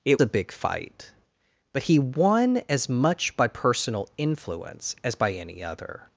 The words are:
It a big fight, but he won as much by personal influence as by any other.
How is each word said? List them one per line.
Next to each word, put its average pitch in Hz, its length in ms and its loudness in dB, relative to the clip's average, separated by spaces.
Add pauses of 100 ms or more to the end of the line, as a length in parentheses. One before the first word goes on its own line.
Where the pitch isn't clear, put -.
It 135 160 2
a - 80 4
big 101 240 -2
fight, - 640 -8 (580)
but 139 120 -4
he 165 140 6
won 202 720 2
as 139 200 0
much 135 480 0
by 123 100 4
personal 113 680 -2
influence - 880 -6
as 113 100 -2
by 104 180 0
any 90 300 -10
other. - 540 -12